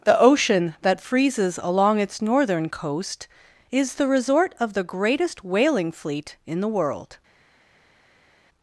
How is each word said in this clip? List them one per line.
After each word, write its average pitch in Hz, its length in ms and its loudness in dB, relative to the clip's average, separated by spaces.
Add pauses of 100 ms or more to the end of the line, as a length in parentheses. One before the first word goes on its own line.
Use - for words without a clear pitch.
The - 160 4
ocean 202 640 4
that 185 180 2
freezes 247 640 -2
along 196 380 2
its 202 240 -4
northern 214 460 0
coast - 580 -8 (420)
is 262 260 -2
the 285 120 0
resort 269 500 2
of 226 140 -4
the 196 120 -2
greatest 226 600 -2
whaling 196 480 0
fleet 151 460 -8 (100)
in 165 140 -4
the 208 80 -2
world. 147 480 -4 (1500)